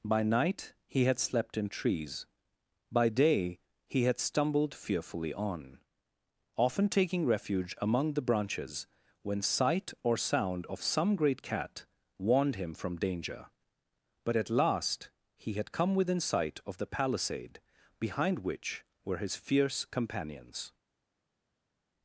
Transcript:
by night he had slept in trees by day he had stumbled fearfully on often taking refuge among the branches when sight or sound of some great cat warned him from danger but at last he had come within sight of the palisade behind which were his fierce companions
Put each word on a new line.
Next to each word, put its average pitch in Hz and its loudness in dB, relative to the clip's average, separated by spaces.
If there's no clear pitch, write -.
by 110 2
night 120 0
he 131 4
had 127 2
slept - 0
in 104 0
trees 78 -2
by 117 4
day 110 2
he 131 2
had 123 2
stumbled 147 2
fearfully 82 -4
on 82 -6
often 160 2
taking 185 0
refuge 101 0
among 127 0
the 139 -2
branches 98 -2
when 101 -2
sight 143 0
or 117 2
sound 92 0
of - -8
some 190 2
great 147 0
cat - -6
warned 127 2
him 87 -4
from 90 -6
danger 90 -2
but 113 0
at 110 0
last 117 0
he - -6
had 104 -4
come 185 2
within 185 2
sight 85 0
of 95 -8
the 101 -4
palisade 98 -2
behind 143 0
which - -6
were 92 -2
his 98 -4
fierce 139 0
companions 78 -6